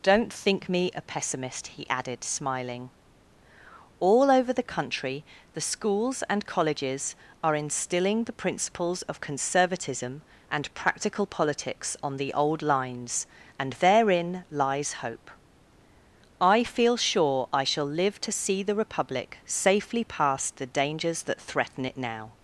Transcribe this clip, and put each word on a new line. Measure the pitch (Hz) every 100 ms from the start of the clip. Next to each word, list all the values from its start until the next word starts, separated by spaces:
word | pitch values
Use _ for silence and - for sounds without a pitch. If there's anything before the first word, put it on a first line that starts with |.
Don't | 190 208 233
think | - 202 190 -
me | 180 180
a | -
pessimist," | - 151 - 135 127 - -
he | - -
added, | 127 127 120
smiling. | - - 143 131 123 123 127 _ _ _ _ _ _ - - - - _
"All | 180 233 277
over | 262 247
the | 254 -
country | - 139 - 135 135 - - _
the | 160
Schools | - - 220 202 247 262 -
and | 208 -
colleges | 190 156 147 135 135 - - - -
are | 160 151
instilling | 147 - - 180 190 220
the | 233 -
principles | 185 127 - - 175 180
of | - 151
conservatism | - 139 - 185 180 180 - 127 123 143 - - _
and | 147 139
practical | - 262 - 208 - 202
politics | - 156 143 - - - -
on | 143 135
the | 139
old | - 147 156
lines, | 151 135 127 123 120 - - - - -
and | 135
therein | - 180 214 220 175 170 180 180
lies | 147 135 139 147 -
hope. | 120 117 - - _ _ _ _ _ _ _ _ _ _
I | 185 220
feel | 233 - 233 240
sure | - 208 151 135 123
I | 139
shall | 135 - 143 156
live | 196 202
to | -
see | - - 196
the | 202 208
Republic | 214 - 135 131 - - -
safely | - 196 202 - 233
past | 220 - 147 135 - -
the | 127
dangers | 143 143 156 165 165
that | - 135
threaten | - 139 127 -
it | 131 135
now. | 123 113 110 -